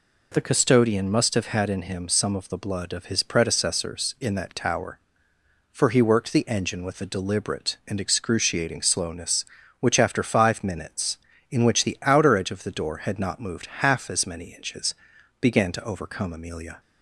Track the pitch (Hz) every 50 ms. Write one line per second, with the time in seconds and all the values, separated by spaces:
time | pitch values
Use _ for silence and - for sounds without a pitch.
0 | _ _ _ _ _ _ - 151 - - 131 - - - 139 123 120 117 104 98
1 | 98 95 101 117 - - - - - - - 110 101 101 98 95 85 87 92 87
2 | 87 87 - - - 101 101 95 - - 95 87 - 98 95 90 87 87 90 87
3 | - - 95 92 - _ - 120 117 113 - - - 85 - - - - - -
4 | - - - _ 139 113 101 98 85 - - - - 92 85 82 90 90 - _
5 | _ _ _ _ _ _ _ _ _ _ _ _ _ _ _ - 147 123 107 127
6 | 117 110 110 117 - - - 156 - - 113 98 92 - - 90 90 92 - -
7 | 98 92 - 98 95 98 104 104 101 - 71 - _ - - _ _ - 107 98
8 | 95 - - - - - 117 110 - - - 87 82 80 76 71 - - - -
9 | 87 85 80 82 85 - - - - _ - - - _ _ _ - 120 - -
10 | 117 104 - - 95 - - 120 113 113 110 - - 98 87 78 76 - _ -
11 | - - - _ _ _ _ _ _ _ - 120 117 117 107 - - 117 - _
12 | - 139 135 151 156 147 113 95 90 - 101 - - 101 92 - 82 78 78 -
13 | - 120 101 - 95 90 78 - 120 95 82 - - - - - - 139 131 -
14 | - - 98 92 - 110 113 - - - - - - - - - - - - _
15 | _ _ _ - _ _ _ _ - 123 - - 98 87 - - - 117 95 -
16 | - - - - 104 90 82 80 80 85 85 82 82 85 - - _ _ _ _